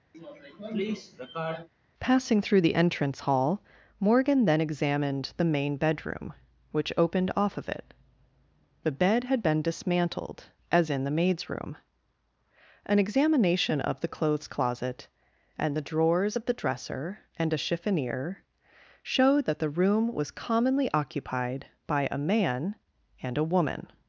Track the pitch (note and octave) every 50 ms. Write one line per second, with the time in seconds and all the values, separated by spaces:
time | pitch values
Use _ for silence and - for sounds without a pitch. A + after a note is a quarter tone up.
0 | _ _ _ E3 E3 D3+ - - - - - - G3+ A3 A3+ G3 G3 A3 G#3 -
1 | - - - - B2+ - - E3 D#3+ D#3+ D#3+ D#3+ E3 _ _ _ _ _ _ _
2 | - - C4 C4 - - A3+ G#3 G3 - G#3 F#3+ E3 E3 - E3 E3+ F3 - -
3 | D#3 C#3 C3+ - - D3 C#3 C3 C3 C#3+ F#3+ G3+ _ _ - - - _ _ _
4 | G3 G3+ A3+ B3+ C4 C#4+ C#4+ C4+ A#3 E3+ D3+ D#3 D#3+ D3+ D#3 C3+ D3+ C#3+ C#3+ C#3+
5 | D3 C#3+ C#3 C#3 C3 - - - E3+ E3 D3+ C#3+ C#3 D3 C#3+ C#3 D#3 D#3 D#3+ D3+
6 | - - - - - - D3+ - _ _ _ _ _ _ - D3+ D3 - - -
7 | E3+ E3 - F#3 F#3 F#3 - - G3+ G3+ - - - - - - - _ - _
8 | _ _ _ _ _ _ _ _ _ _ _ _ _ _ _ _ _ D#3 C#3 -
9 | F3+ F#3+ G#3+ A#3+ B3+ B3 C4+ A#3+ - D#3+ D3+ D#3 D3+ E3 E3 - - F3+ F3 F3
10 | F3 F3 - - - - - - - - _ _ _ _ - F3 E3+ D3+ C#3+ C3
11 | C3+ C#3 D3 D#3+ F3 F#3 F3+ D#3 - - - - - - D3 - _ _ _ _
12 | _ _ _ _ _ _ _ _ _ _ _ _ - - - _ _ - G#3 G3+
13 | G3 F#3+ G3 C4 D4 D#4+ D#4+ C4+ G3+ F3 F3 F3+ - - D#3 C#3+ - - C#3 -
14 | - D#3+ - - D#3+ D3+ D3+ C#3+ - - - - C3 B2 B2 - B2 B2+ B2 -
15 | - _ _ _ _ _ _ _ _ _ _ - D#3+ D#3 C#3+ D#3 C#3+ - D#3+ D#3
16 | D#3+ E3 E3+ F3+ G3 G#3+ G#3 A#3 A3 - A#3+ - - C3+ C3 C3 - - - B2+
17 | C#3 F3 G#3 - _ _ _ - E3 D#3+ D#3 D3 - - F3+ E3 - G#3+ G3+ D#3+
18 | C3 B2 - B2+ C3+ E3+ F#3+ - _ _ _ _ _ _ _ - - - - _
19 | _ - - - C4 C4+ C#4+ D4 C4+ - D3+ - D#3+ D3+ D3 E3+ F3+ G3 G#3 A3
20 | A3+ A#3 A#3 - D3 - - - - - A3+ A3+ A#3+ C4 C4+ C#4 C#4 - - D3+
21 | - - - C#3+ - - - B2+ B2 B2 C#3 C#3 - - _ _ _ - D#3 C#3+
22 | C#3 - - C#3 C#3+ D#3+ G#3 A#3 G3 C#3 B2 B2+ D3 G3 G#3 _ _ _ _ _
23 | _ _ _ _ - B2+ B2 C#3+ D#3 D#3+ F3 F#3 D#3+ C3 - - - - _ _
24 | _